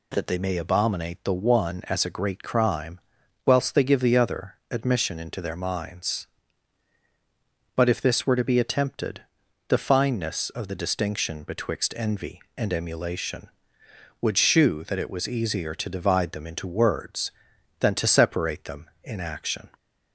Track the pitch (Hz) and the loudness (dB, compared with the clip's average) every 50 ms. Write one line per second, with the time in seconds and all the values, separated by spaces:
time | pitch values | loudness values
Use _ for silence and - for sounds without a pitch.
0 | _ _ - - 90 - 92 90 92 95 92 87 82 - 92 101 107 113 98 87 | _ _ -2 -2 0 0 -2 0 0 0 0 -2 0 2 2 4 4 2 0 -2
1 | 85 85 87 _ _ 101 92 92 98 120 120 113 90 85 90 90 - - 92 - | -4 -6 -8 _ _ -2 -2 0 2 2 4 4 2 0 -4 -6 -4 -4 -2 -2
2 | - 90 90 - 101 101 92 _ - - - 117 113 107 85 76 76 80 90 - | -2 -4 -2 -2 -2 -2 -2 _ -10 -2 0 2 2 2 0 -2 -6 -10 -12 -16
3 | _ _ _ _ _ _ _ _ _ 135 127 127 - - - 156 131 131 143 127 | _ _ _ _ _ _ _ _ _ 6 6 6 4 2 2 2 4 4 4 4
4 | 127 120 120 123 120 107 80 80 - 101 - _ _ _ 127 117 - - 123 - | 4 4 6 4 4 2 0 -8 -8 -12 -18 _ _ _ -8 -4 0 0 0 2
5 | - - 90 80 82 82 - - 87 82 80 87 92 92 92 87 82 80 87 92 | 0 -4 -4 -6 -8 -8 -8 -6 -6 -4 -4 -4 -4 -4 -4 -4 -6 -8 -12 -10
6 | 87 - - - - _ _ _ _ _ _ _ _ _ _ _ _ _ _ _ | -8 -8 -8 -8 -10 _ _ _ _ _ _ _ _ _ _ _ _ _ _ _
7 | _ _ _ _ _ _ _ _ _ _ _ _ _ _ _ - 123 120 110 - | _ _ _ _ _ _ _ _ _ _ _ _ _ _ _ 4 4 4 4 2
8 | - 131 117 - - 135 127 123 120 123 123 123 120 - - 143 139 139 _ - | 2 0 0 2 0 0 0 2 2 2 2 2 2 2 0 -2 -2 -2 _ -6
9 | - - - - - _ _ _ _ _ _ _ _ _ 143 - - - 139 135 | -8 -8 -8 -10 -18 _ _ _ _ _ _ _ _ _ 0 0 4 4 4 4
10 | 139 139 127 101 85 78 - - - - - 123 104 92 101 85 85 - - - | 4 2 0 -2 -4 -4 -4 -6 -8 -8 -6 -8 -6 -6 -6 -6 -4 -6 -2 -2
11 | 110 104 104 - - - 82 76 76 - 82 - - - 82 - - - - - | -2 -2 0 -2 -4 -6 -6 -8 -8 -8 -8 -6 -6 -6 -4 -4 -4 -6 -4 -2
12 | 113 107 104 92 - 76 - - _ _ _ - 120 101 90 82 85 85 82 80 | -2 -2 -2 -4 -6 -10 -10 -14 _ _ _ -6 -2 -2 -2 -2 -2 -4 -6 -4
13 | 85 87 90 - - - - - - - _ _ _ _ _ _ _ _ - - | -4 -4 -4 -4 -6 -8 -10 -10 -14 -18 _ _ _ _ _ _ _ _ -20 -20
14 | - - _ _ - 110 101 - - - - 165 156 113 80 76 - - 101 92 | -20 -20 _ _ -2 0 2 2 2 4 4 6 6 4 4 0 -4 -4 -4 -4
15 | 82 - - 90 - - 123 117 113 107 - 98 80 80 80 - - 95 87 90 | -2 -4 -4 -6 -6 -4 -2 -2 -2 0 -2 -2 -4 -4 -6 -6 -6 -6 -6 0
16 | 87 101 92 92 90 82 - 78 76 82 82 - - 92 85 104 117 107 80 60 | 2 4 4 4 2 0 -4 -8 -8 -8 -8 -6 -8 -4 2 4 4 4 4 0
17 | - - - - - - _ _ _ _ _ _ _ _ _ _ - 107 95 - | -6 -10 -8 -8 -8 -8 _ _ _ _ _ _ _ _ _ _ 2 2 2 2
18 | - 110 - - 123 - - 92 82 82 78 73 _ - 76 73 78 _ _ _ | 0 4 6 6 6 6 4 -2 -2 -2 -4 -6 _ -12 -12 -12 -14 _ _ _
19 | _ 147 117 95 90 82 78 73 - - - - - - _ _ _ _ _ _ | _ -10 -8 -6 -6 -6 -8 -6 -6 -8 -8 -8 -10 -20 _ _ _ _ _ _
20 | _ _ | _ _